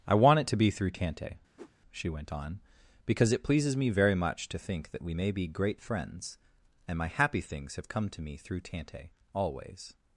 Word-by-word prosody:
I 100 - +6
want 140 +8 +10
it 145 - -1
to - - +1
be 110 -1 +6
through 95 -1 -2
Tante," 90 -5 -6 0.5
she - - -5
went 75 -2 -7
on, 75 +6 -7 0.5
"because 120 -1 +4
it - - +2
pleases 145 -1 +3
me 135 -2 +2
very 100 -1 +5
much 85 -3 -2
to - - -5
think 85 -6 -7
that - - -9
we 85 - -6
may 95 +5 -1
be 95 -3 -3
great 100 +6 -2
friends, - - -6 0.5
and 90 - -5
my 80 0 -2
happy 145 - +3
things 70 -3 -10
have - - -10
come 110 -2 -2
to 85 - -11
me 75 -2 -9
through 90 +4 -7
Tante, 85 -4 -11 0.2
always." 95 -8 -5
95 Hz, 205 wpm, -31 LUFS, 80-105 Hz, 0.5 s, want